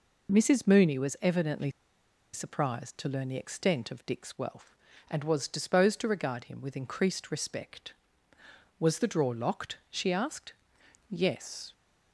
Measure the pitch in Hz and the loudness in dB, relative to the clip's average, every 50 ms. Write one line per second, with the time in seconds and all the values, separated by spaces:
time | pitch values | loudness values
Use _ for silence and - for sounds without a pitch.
0 | _ _ _ _ _ - 196 214 226 - 294 233 - 190 196 202 190 160 139 131 | _ _ _ _ _ 4 4 6 6 6 2 4 6 6 8 8 8 6 4 0
1 | 135 139 - - - 180 165 180 165 151 147 - - 139 - _ _ _ _ _ | -2 -4 -4 0 0 2 2 2 0 0 -2 -2 -4 -6 -6 _ _ _ _ _
2 | _ _ _ _ _ _ - - - - - - 151 131 120 117 127 - - - | _ _ _ _ _ _ -12 -12 -12 -8 -2 0 0 0 0 -4 -6 -12 -14 -6
3 | - 143 135 135 135 131 131 131 - - - - - 196 170 127 110 - 131 120 | -4 -4 -2 -2 -4 -4 -6 -6 -8 -8 -12 0 2 2 2 2 -2 -8 -10 -10
4 | _ - 131 - - - - - 127 - - - - - _ _ _ _ - - | _ -6 -6 -6 -6 -16 -8 -6 -6 -6 -6 -12 -20 -20 _ _ _ _ -20 -20
5 | - - - 151 143 156 160 143 - - - 156 - - - 185 185 214 208 - | -10 -6 -6 -4 0 0 0 0 0 -6 -6 -8 -4 2 4 6 6 6 4 2
6 | - 220 214 165 - 135 123 120 - - 120 117 127 139 131 135 131 - - - | -2 -2 -2 -2 -2 -4 -4 -4 -6 -10 -12 -10 -10 -8 -6 -6 -8 -8 -2 0
7 | 180 190 - - - - 156 147 - - - - - _ - - _ - - _ | 0 0 0 -2 -8 -8 -6 -6 -6 -8 -8 -10 -10 _ -18 -18 _ -18 -20 _
8 | _ _ _ _ _ _ _ _ - - - - _ _ _ _ 165 165 151 - | _ _ _ _ _ _ _ _ -20 -20 -20 -20 _ _ _ _ 2 2 2 2
9 | 247 226 - 165 143 123 120 117 117 151 208 _ - - - - _ _ - - | -2 0 2 0 0 0 0 -2 -2 -2 -2 _ -10 -12 -12 -16 _ _ -8 -2
10 | - 190 180 185 233 311 - - _ - - _ _ _ _ _ - - _ _ | -2 0 0 0 -2 -4 -6 -12 _ -18 -20 _ _ _ _ _ -20 -20 _ _
11 | _ _ 190 165 180 175 117 - - - - - - - - _ _ _ _ _ | _ _ -2 0 0 0 0 -2 -10 -14 -12 -12 -14 -14 -18 _ _ _ _ _
12 | _ _ | _ _